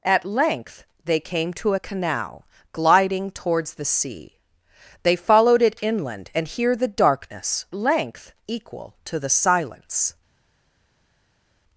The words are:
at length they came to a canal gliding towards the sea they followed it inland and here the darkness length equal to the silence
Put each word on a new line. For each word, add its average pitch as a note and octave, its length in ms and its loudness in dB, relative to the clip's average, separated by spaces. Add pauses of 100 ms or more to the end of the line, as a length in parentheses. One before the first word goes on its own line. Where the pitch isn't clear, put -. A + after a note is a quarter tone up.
at F#3+ 220 2
length G#3 580 -2 (220)
they D#3+ 140 2
came E3 360 -4
to G3+ 200 -2
a G3 40 0
canal E3 680 -6 (260)
gliding F#3+ 600 2
towards E3 420 -4
the D3+ 100 -10
sea G#2 560 -6 (640)
they F3+ 140 2
followed A3+ 440 6
it A3 220 2
inland D3+ 500 -4
and D#3+ 140 -2
here A#3+ 300 -2
the B3 100 0
darkness C#3+ 880 0
length G#3 580 -4 (160)
equal - 560 -10
to D#3+ 160 -6
the C3+ 100 -6
silence - 840 -2 (1600)